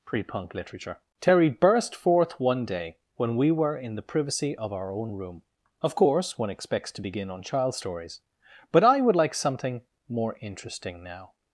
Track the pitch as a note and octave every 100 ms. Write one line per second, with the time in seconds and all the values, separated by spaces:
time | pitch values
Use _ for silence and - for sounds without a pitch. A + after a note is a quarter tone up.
0 | - A#2 F#2+ G#2 F2+ F#2+ - F#2+ F#2+ F2
1 | _ _ - F3+ D#3+ A#2+ F3+ A#3 - -
2 | F#3 F3 E3+ - B2+ B2+ A2+ F2+ E2 -
3 | _ - A#2 A#2 D3 D#3+ D3+ D3 B2 G#2+
4 | - D#3 C#3+ - C#3+ C#3 G#2+ G2 F#2+ G2
5 | A2+ G2 F#2 F2 _ _ _ _ D3 -
6 | A#3 D3 F#3 - G#2+ F#2 - A#2 - -
7 | G2+ G2+ G2 F#2 F2+ C#3 C3 B2+ G2 E2+
8 | E2+ - _ _ _ - _ D#3+ A3 C#4
9 | B3 F3 D#3 - D3 C3 B2+ B2 _ _
10 | _ A#2 A2+ - G#2 F#2+ F#2 - F#2+ F2
11 | F2+ F2+ F#2 _ _